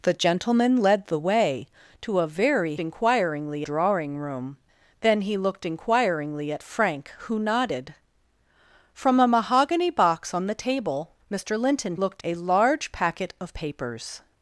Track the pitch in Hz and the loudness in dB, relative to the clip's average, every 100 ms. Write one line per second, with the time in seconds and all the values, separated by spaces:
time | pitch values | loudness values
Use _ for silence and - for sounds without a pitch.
0 | - 170 175 180 233 233 247 254 196 202 | 0 2 2 2 2 2 4 4 4 4
1 | 196 156 170 220 185 127 135 _ - _ | 0 -4 0 2 2 -2 -8 _ -20 _
2 | - 190 160 160 254 269 165 151 165 - | -2 0 0 0 2 2 0 -4 -6 0
3 | 226 247 175 147 151 147 147 151 185 196 | 2 2 0 -2 -6 -6 -4 0 2 0
4 | 147 143 147 135 127 139 _ _ _ _ | -2 -6 -6 -8 -10 -12 _ _ _ _
5 | 226 214 196 202 190 185 180 160 - 233 | 0 2 0 -2 -2 -4 -8 -6 0 2
6 | 233 160 147 147 147 147 - - 208 147 | 2 0 -4 -6 -6 -8 -8 -2 0 -2
7 | - - - 220 214 233 254 131 139 - | -12 -18 -6 -4 0 -2 -2 -4 -8 -20
8 | _ _ _ _ _ _ _ _ _ - | _ _ _ _ _ _ _ _ _ -2
9 | 262 254 247 233 202 254 285 339 349 - | 2 4 6 4 4 2 4 2 0 4
10 | 175 165 - 175 190 220 247 269 196 139 | 4 2 -4 -4 -4 -4 -4 -2 -2 -4
11 | 160 _ _ 196 - 220 254 285 196 175 | -6 _ _ -8 -4 -2 0 0 -2 -2
12 | 190 - 170 170 180 185 240 302 - - | -4 -2 -6 -4 2 4 4 2 -4 -2
13 | 175 - 185 - 180 - 151 - 123 113 | -2 -2 -10 -8 -14 -8 -8 -6 -8 -8
14 | - - _ _ | -12 -16 _ _